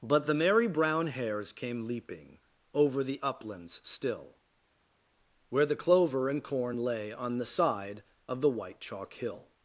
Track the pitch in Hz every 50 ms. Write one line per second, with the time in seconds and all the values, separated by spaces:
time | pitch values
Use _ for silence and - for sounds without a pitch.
0 | - 113 143 151 143 151 151 151 160 185 208 226 233 220 165 151 156 156 156 160
1 | 165 160 123 131 123 110 104 104 101 - - - 135 123 120 117 113 113 - 120
2 | - - 90 80 73 69 - - _ _ _ _ _ _ - 147 147 143 127 139
3 | 135 131 143 139 - 139 127 - - 107 101 90 87 82 - - - - - -
4 | - 127 107 82 69 65 - _ _ _ _ _ _ _ _ _ _ _ _ _
5 | _ _ _ _ _ _ _ _ _ _ 120 135 147 143 147 147 - 175 175 185
6 | 180 156 131 135 131 135 139 147 - - 143 131 123 123 120 120 117 123 117 110
7 | 104 107 110 - 123 120 120 123 120 - - - 170 147 113 101 101 101 101 104
8 | - _ _ _ _ - 127 127 135 147 127 110 95 92 98 _ - - 113 98
9 | 98 - - - 123 113 92 - - _ _ _